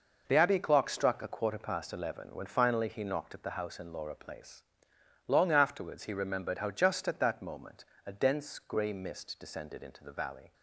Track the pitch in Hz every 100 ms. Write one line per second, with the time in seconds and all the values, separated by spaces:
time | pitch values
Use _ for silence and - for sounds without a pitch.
0 | _ _ - 139 170 190 180 143 - -
1 | 135 117 107 - 113 104 - 90 - 90
2 | 82 - 50 85 95 - 120 117 113 -
3 | 101 90 - - 90 92 87 - 85 82
4 | 76 76 - 58 - - _ _ _ _
5 | _ _ - 139 180 151 139 - 85 76
6 | - 98 98 95 90 92 104 101 190 -
7 | - 165 123 - 90 73 - - - _
8 | - 101 135 147 143 - _ 107 104 98
9 | 92 - - - - - 76 69 69 -
10 | 71 76 71 67 69 _